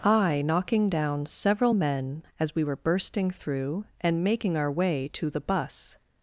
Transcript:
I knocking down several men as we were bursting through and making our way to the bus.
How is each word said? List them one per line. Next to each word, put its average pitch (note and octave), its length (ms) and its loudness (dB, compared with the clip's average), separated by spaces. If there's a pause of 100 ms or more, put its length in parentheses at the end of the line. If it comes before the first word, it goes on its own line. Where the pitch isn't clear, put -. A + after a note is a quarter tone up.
I G3 380 4
knocking F#3 480 2
down D3+ 380 0
several G#3+ 480 2
men C#3+ 500 0 (160)
as D#3 160 -2
we D#3+ 80 0
were C#3+ 140 -2
bursting F#3 540 0
through C#3+ 520 -4 (160)
and E3+ 240 2
making F#3+ 340 0
our D3 140 0
way D3 440 0
to D3+ 140 -2
the C#3+ 120 -2
bus. - 560 -4 (260)